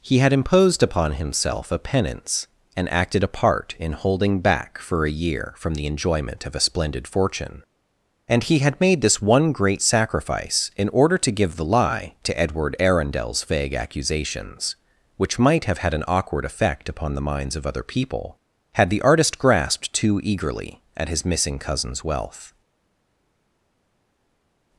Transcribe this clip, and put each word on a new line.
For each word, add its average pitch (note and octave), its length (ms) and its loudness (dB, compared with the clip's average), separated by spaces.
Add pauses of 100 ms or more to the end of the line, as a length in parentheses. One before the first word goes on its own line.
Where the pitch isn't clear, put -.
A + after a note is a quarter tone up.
He C3 160 2
had C3+ 160 4
imposed F3+ 480 4
upon D#2 320 2
himself C#2+ 580 -4
a F2 60 -2
penance, - 720 -4 (280)
and F#2 160 -2
acted F2+ 320 0
a F#2+ 40 0
part - 500 0
in E2 140 -4
holding F#2+ 500 0
back - 380 0
for D#2+ 260 0
a D2+ 60 0
year D#2 460 -4
from D#2+ 180 -4
the D2 100 -4
enjoyment D2+ 640 -2
of - 80 -10
a D2 100 0
splendid D2+ 420 -4
fortune; - 540 -2 (640)
and A#2 180 2
he E3 140 4
had C#3+ 220 0
made F#3 200 4
this G#2+ 200 4
one C3 300 4
great G2 280 0
sacrifice - 960 0
in G2+ 140 0
order E3 300 4
to - 120 0
give G2 240 0
the D#2+ 100 -4
lie G2+ 580 0
to - 160 -2
Edward D2+ 400 0
Arundel's C#2+ 640 0
vague C#2 320 -2
accusations, C#2 1000 -6 (420)
which - 220 0
might D3 260 4
have F#2 120 -2
had E2 160 -2
an D2+ 140 -2
awkward E2+ 380 -2
effect D2+ 440 -2
upon D#2 240 -6
the C#2 80 -4
minds C#2 340 -4
of D2 120 -6
other C2 160 -6
people, - 560 -6 (340)
had G2+ 160 4
the G#2 140 -2
artist D#3 340 4
grasped - 560 0
too G#2 300 2
eagerly D2+ 580 -4 (160)
at D2+ 120 -4
his D#2+ 160 -4
missing D2+ 340 -2
cousin's C2+ 440 -6
wealth. C2+ 520 -6 (2250)